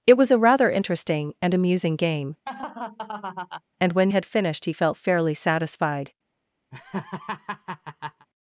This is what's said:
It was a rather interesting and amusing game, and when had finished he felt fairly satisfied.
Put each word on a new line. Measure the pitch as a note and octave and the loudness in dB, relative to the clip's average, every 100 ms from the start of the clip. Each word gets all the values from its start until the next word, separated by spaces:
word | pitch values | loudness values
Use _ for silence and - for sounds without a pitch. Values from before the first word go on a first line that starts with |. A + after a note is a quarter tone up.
| - | 8
It | B3 | 6
was | C4 | 6
a | A#3+ | 6
rather | A3+ C4+ A#3 | 6 6 4
interesting | G3 - E3+ - D#3 D3 - | 2 -2 -4 -2 -4 -4 -4
and | F3+ | 0
amusing | F3+ F3+ F3+ E3+ | 2 2 2 0
game, | D#3 E3+ D#3 C#3 D3+ - - D4+ A#3+ A3+ A3 G#3+ G#3 G3 F#3 F3+ E3 _ _ | 0 0 -2 -6 -10 -12 -10 -12 -10 -12 -12 -12 -10 -10 -10 -12 -14 _ _
and | F#3 | 0
when | F3 F#3+ | 2 2
had | G3 | 0
finished | - A3 F3+ D3+ | 0 -2 -2 -4
he | - | -6
felt | D#3 D#3+ - | 0 0 0
fairly | - F3 E3 | 0 0 0
satisfied. | D3+ F3 D#3+ D#3+ - D#3 C#3+ C#3 _ _ _ _ _ _ C3+ - F#3+ - F3 - F#3+ - F#3+ - F3 D#3 - D3+ _ _ _ | 0 0 0 -2 -2 -4 -4 -10 _ _ _ _ _ _ -20 -10 -10 -10 -14 -10 -12 -10 -14 -12 -14 -16 -14 -16 _ _ _